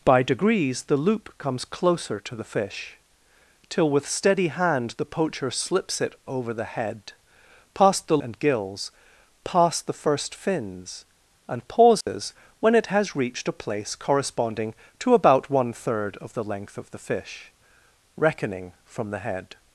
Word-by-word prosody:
By 125 0 +7
degrees 140 - +1
the 150 - +3
loop 215 +10 -1
comes 130 -3 -4
closer 175 - -1
to - - -10
the - - -8
fish, - - -6 0.7
till 155 -3 +2
with 145 0 +1
steady 195 -3 +3
hand 160 -9 0
the 150 - -3
poacher 155 -5 -3
slips - - -1
it - - -2
over 125 -3 -5
the 115 -1 -5
head, 105 -2 -7 0.6
past 195 -1 +5
the 160 - +4
and 125 -7 -6
gills, 100 -10 -1 0.5
past 170 -3 +3
the - - -3
first 150 -2 -1
fins, 95 - -5 0.5
and 125 -3 -7
pauses 230 -2 +5 0.3
when 225 +1 +6
it 225 - +5
has 205 -2 +1
reached 125 +2 -3
a - - -2
place 105 -9 -6
corresponding 115 -6 -1 0.3
to 250 -1 +6
about 135 - +6
one 130 -4 +2
third 105 -2 -4
of - - -14
the 115 - -4
length 100 -1 -9
of - - -13
the - - -14
fish, - - -7 0.6
reckoning 95 - -1 0.2
from 115 -5 -8
the 105 - -5
head. 95 -1 -8
135 Hz, 155 wpm, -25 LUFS, 110-170 Hz, 0.7 s, By